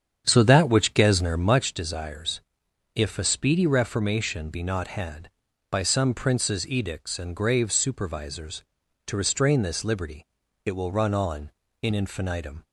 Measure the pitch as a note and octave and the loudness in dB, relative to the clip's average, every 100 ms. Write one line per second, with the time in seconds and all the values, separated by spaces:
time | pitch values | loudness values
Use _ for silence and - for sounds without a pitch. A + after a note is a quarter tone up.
0 | _ _ - B2 A2 C#3 D3+ A2 - - | _ _ 4 6 8 8 8 4 4 4
1 | G#2+ F#2 E2+ E2 F#2 C3 - - D#2+ D#2+ | 4 4 0 0 2 2 0 -6 -8 -8
2 | D#2 D2 E2+ - _ _ _ _ _ - | -10 -8 -8 -8 _ _ _ _ _ -2
3 | G#2 - F#2 - C3+ E3+ F3 C3 A#2 B2 | -2 0 -2 0 2 2 4 2 2 0
4 | G#2 G#2+ - E2 D#2 E2+ F2 F#2+ F2 - | 0 -2 -4 -6 -8 -6 -4 -4 -4 -8
5 | E2+ D#2 E2+ _ _ _ _ G2 F#2 C3 | -8 -10 -18 _ _ _ _ -2 0 0
6 | C3 A#2 C3 B2+ - G2 - B2+ F#2+ D#2 | 0 0 0 0 0 -4 -4 -4 -4 -8
7 | - - F2 F2 G#2+ B2+ A2 - C3+ B2+ | -10 -8 -8 -4 0 0 0 0 -2 -4
8 | F#2 D#2 D2 D#2 D2+ - _ _ _ _ | -6 -6 -10 -12 -12 -14 _ _ _ _
9 | - G#2 F2 - C#3 D3 F2+ - G#2 G#2+ | -8 -4 -2 2 2 4 0 -2 -4 -4
10 | D#2+ D2 _ _ _ _ - F#2 F2+ G2+ | -6 -12 _ _ _ _ -6 -4 -2 0
11 | G#2+ G2+ F#2+ D2+ D2+ _ _ _ A2+ G#2 | 0 0 0 -4 -10 _ _ _ -2 -2
12 | G2 - F#2 E2+ D#2 D2+ _ | -2 -4 -4 -4 -8 -14 _